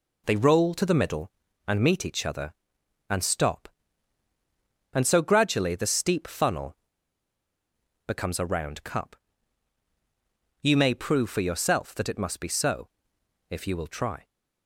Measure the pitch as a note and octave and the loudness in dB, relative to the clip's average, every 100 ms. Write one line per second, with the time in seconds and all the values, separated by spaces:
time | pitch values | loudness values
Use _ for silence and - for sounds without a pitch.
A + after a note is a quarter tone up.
0 | _ _ - G#2+ C3+ D#3+ E3+ E3+ F#3 E3 | _ _ -2 2 6 6 4 0 0 2
1 | F2+ D#2 D#2 _ _ _ - G2+ B2+ F#3 | 0 -2 -8 _ _ _ -4 2 2 0
2 | E2 - E2 C#2 D2 _ _ _ _ _ | -4 -6 -6 -6 -10 _ _ _ _ _
3 | _ G2 - - C3 - - _ _ _ | _ -2 -2 0 0 -2 -16 _ _ _
4 | _ _ _ _ _ _ _ _ _ C3+ | _ _ _ _ _ _ _ _ _ -2
5 | C3 F3 D#3 G#3 A3 - F2+ F2+ G#2+ - | 4 2 4 4 4 0 -2 -2 -2 0
6 | - F3 - - C#3+ D#2+ C#2 - _ _ | 0 -2 -6 -2 0 0 -8 -12 _ _
7 | _ _ _ _ _ _ _ _ _ _ | _ _ _ _ _ _ _ _ _ _
8 | - A2 F#2 F2+ F2+ F2+ D2 D2 - A2+ | -8 -4 -4 -2 -2 -2 -4 -10 -8 -8
9 | - - _ _ _ _ _ _ _ _ | -8 -20 _ _ _ _ _ _ _ _
10 | _ _ _ _ _ _ C#3 C#3+ C3+ A#2+ | _ _ _ _ _ _ 2 4 4 2
11 | - D3 A2+ - F2+ E2+ - E3 - - | 0 2 2 0 -2 0 0 0 -2 -6
12 | G2+ - F#2 - E2+ - C#3+ C2 - _ | -6 -4 -6 -6 -6 -2 -2 -4 -10 _
13 | _ _ _ _ _ E2+ - F2 D#2 - | _ _ _ _ _ -8 -4 -4 -6 -6
14 | A#2+ C#2+ _ _ _ _ | -6 -6 _ _ _ _